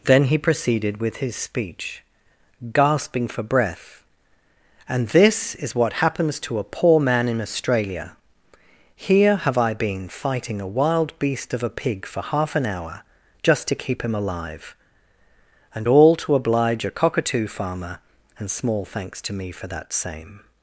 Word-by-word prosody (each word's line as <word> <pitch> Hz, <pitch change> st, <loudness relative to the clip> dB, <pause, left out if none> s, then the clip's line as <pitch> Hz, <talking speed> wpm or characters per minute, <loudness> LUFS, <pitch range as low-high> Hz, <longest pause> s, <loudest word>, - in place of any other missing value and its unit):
Then 135 Hz, +2 st, +7 dB
he 150 Hz, +4 st, +3 dB
proceeded 120 Hz, -10 st, 0 dB
with 115 Hz, -1 st, -3 dB
his 130 Hz, -5 st, -4 dB
speech, -, -, -6 dB, 0.7 s
gasping 140 Hz, -4 st, +2 dB
for 115 Hz, -, -6 dB
breath: 110 Hz, -5 st, -1 dB, 0.9 s
"And 125 Hz, -3 st, -1 dB
this 215 Hz, -, +5 dB
is 145 Hz, -6 st, -7 dB
what 115 Hz, -4 st, +1 dB
happens 160 Hz, -2 st, +1 dB
to 115 Hz, -, -4 dB
a 105 Hz, -, -2 dB
poor 165 Hz, -, +4 dB
man 125 Hz, -4 st, +2 dB
in 115 Hz, -1 st, -2 dB
Australia! 105 Hz, -4 st, -3 dB, 0.8 s
Here 200 Hz, +2 st, +5 dB
have 145 Hz, -9 st, -1 dB
I 115 Hz, -2 st, +2 dB
been 95 Hz, -4 st, -4 dB
fighting 125 Hz, -5 st, -5 dB
a 95 Hz, 0 st, -8 dB
wild 160 Hz, +3 st, +1 dB
beast 140 Hz, -3 st, -3 dB
of 125 Hz, -, -2 dB
a 120 Hz, -, -2 dB
pig 110 Hz, -2 st, -5 dB
for -, -, -7 dB
half 150 Hz, 0 st, -2 dB
an 150 Hz, -4 st, +1 dB
hour, 90 Hz, -6 st, -7 dB, 0.4 s
just -, -, +3 dB
to -, -, +1 dB
keep 130 Hz, -, -5 dB
him 115 Hz, -2 st, -2 dB
alive, 85 Hz, -6 st, -7 dB, 1.0 s
and 110 Hz, +1 st, -5 dB
all 150 Hz, +7 st, +9 dB
to 150 Hz, -, 0 dB
oblige 115 Hz, -2 st, +1 dB
a -, -, -2 dB
cockatoo 130 Hz, -9 st, 0 dB
farmer, 90 Hz, -3 st, -8 dB, 0.4 s
and 105 Hz, -, -8 dB
small 110 Hz, -2 st, -2 dB
thanks 95 Hz, -1 st, -9 dB
to -, -, -5 dB
me 95 Hz, -2 st, -7 dB
for -, -, -11 dB
that -, -, -10 dB
same. 90 Hz, +6 st, -5 dB
120 Hz, 160 wpm, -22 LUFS, 105-145 Hz, 1.0 s, all